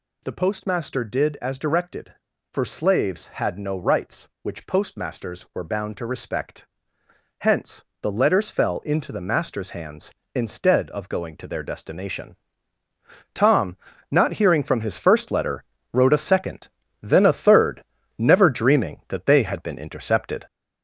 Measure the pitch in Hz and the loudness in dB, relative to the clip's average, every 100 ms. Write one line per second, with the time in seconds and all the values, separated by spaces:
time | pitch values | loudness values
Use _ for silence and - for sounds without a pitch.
0 | _ _ - - 185 208 - 180 - 135 | _ _ -10 -2 -2 -2 -4 -4 -4 -6
1 | 110 123 151 147 131 131 151 165 175 - | -4 0 -2 -2 -8 -6 -2 -2 -4 -12
2 | - _ _ _ _ - 123 - 175 180 | -14 _ _ _ _ -4 -4 0 0 2
3 | 101 87 - - 113 92 98 95 98 143 | 0 -4 -12 -6 -6 -4 -6 -2 0 0
4 | - - - _ 107 - - 185 202 - | -2 -18 -20 _ -8 -8 -2 -2 -2 -8
5 | 87 - 92 87 - 92 82 107 107 107 | -10 -8 -10 -10 -10 -10 -4 -4 -4 -6
6 | 117 123 - 87 - - _ _ _ _ | -8 -8 -4 -6 -6 -16 _ _ _ _
7 | _ _ _ _ 220 165 - - _ _ | _ _ _ _ 0 0 -2 -16 _ _
8 | 110 101 143 185 - - 107 87 - 151 | -6 0 2 2 0 0 0 -2 -2 -4
9 | - 104 92 127 170 104 92 92 78 73 | -4 -8 -2 -4 -4 -8 -8 -8 -10 -12
10 | - _ _ 131 113 - 180 147 80 90 | -16 _ _ -4 -4 0 2 2 0 -8
11 | 92 92 82 78 87 82 76 76 - 82 | -6 -6 -6 -10 -8 -6 -6 -8 -8 -8
12 | 98 - 55 - _ _ _ _ _ _ | -8 -8 -10 -20 _ _ _ _ _ _
13 | _ - _ - 214 180 95 90 - _ | _ -20 _ 2 4 4 0 -8 -20 _
14 | _ 151 220 - 202 160 - 123 107 - | _ 2 2 2 2 2 2 -2 -2 0
15 | - 220 - 92 76 69 _ _ _ 123 | 4 4 2 -2 -2 -6 _ _ _ 4
16 | 127 147 - 190 92 - - _ _ _ | 4 4 2 0 0 -10 -18 _ _ _
17 | 104 156 202 - - 196 78 65 _ _ | 2 6 6 4 6 6 4 -4 _ _
18 | _ - 117 185 175 117 117 143 82 - | _ -2 4 6 6 4 2 2 0 -8
19 | _ 95 - 147 104 92 - 73 78 - | _ -4 4 4 2 -4 -6 -8 -10 -8
20 | - 110 - 67 - _ _ _ | 0 0 0 -8 -8 _ _ _